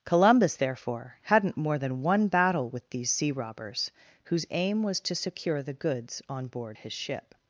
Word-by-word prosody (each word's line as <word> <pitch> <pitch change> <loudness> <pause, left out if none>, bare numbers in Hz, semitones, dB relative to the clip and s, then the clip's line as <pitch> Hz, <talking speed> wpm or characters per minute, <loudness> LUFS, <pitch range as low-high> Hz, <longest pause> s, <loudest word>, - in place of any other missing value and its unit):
Columbus, 190 - +7
therefore, 125 -2 -4
hadn't 210 -3 +4
more 150 0 0
than 130 -2 -4
one 195 +7 +4
battle 180 -8 +3
with 125 0 -10
these 125 -1 -1
sea 150 -2 +2
robbers, 110 -6 -5 0.3
whose 170 -2 -1
aim 190 +6 0
was 195 -4 0
to 180 - -2
secure 175 -3 -3
the 145 +1 -8
goods 130 -4 -4
on 130 -1 -6
board 120 -3 -10
his - - -12
ship. - - -7
150 Hz, 175 wpm, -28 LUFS, 125-180 Hz, 0.3 s, Columbus